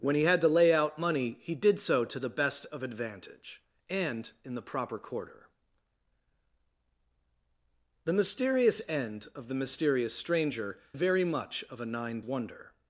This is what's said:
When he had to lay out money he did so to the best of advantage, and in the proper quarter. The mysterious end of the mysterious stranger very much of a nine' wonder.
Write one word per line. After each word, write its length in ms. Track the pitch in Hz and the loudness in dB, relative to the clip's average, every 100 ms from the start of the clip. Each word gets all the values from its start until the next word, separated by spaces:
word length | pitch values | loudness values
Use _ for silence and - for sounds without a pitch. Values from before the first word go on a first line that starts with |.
When 140 | 135 | 2
he 80 | 147 | 2
had 180 | 160 175 | 4 4
to 60 | 156 | 4
lay 260 | 160 170 | 6 6
out 240 | 160 151 - | 6 2 0
money 400 | 170 151 120 - | -2 0 -2 -4
he 120 | - | -8
did 260 | 147 208 190 | 2 4 4
so 260 | - 135 | 2 2
to 140 | 120 131 | 2 -4
the 100 | 123 | -4
best 360 | 107 143 - - | 0 0 0 -6
of 100 | 143 | -8
advantage, 800 | 127 110 117 101 - 69 - - _ _ - | -8 -6 -8 -8 -16 -18 -18 -18 _ _ -8
and 420 | 190 170 113 113 _ | -4 -2 -4 -8 _
in 120 | 135 | -10
the 60 | 123 | -10
proper 360 | 107 139 117 110 | -6 -6 -4 -6
quarter. 500 | - 120 92 - - _ _ _ _ _ _ _ _ _ _ _ _ _ _ _ _ _ _ _ _ _ _ _ _ _ | -6 -8 -8 -16 -20 _ _ _ _ _ _ _ _ _ _ _ _ _ _ _ _ _ _ _ _ _ _ _ _ _
The 80 | 160 | 0
mysterious 680 | 190 196 - 262 262 240 - - | 4 4 4 2 4 4 4 0
end 380 | 156 117 107 - | -2 -2 -6 -10
of 120 | 151 120 | -12 -6
the 60 | |
mysterious 640 | 131 131 - 147 131 117 | -2 -2 2 2 2 0
stranger 640 | - - 170 151 113 101 - _ | -2 0 0 0 -2 -6 -10 _
very 320 | 135 180 185 | -2 2 2
much 400 | 175 147 98 - - | 2 -2 -4 -8 -8
of 100 | 120 | -8
a 60 | |
nine' 360 | 117 117 117 117 | -6 -4 -4 -6
wonder. 480 | 110 131 107 - - _ | -4 -4 -4 -10 -20 _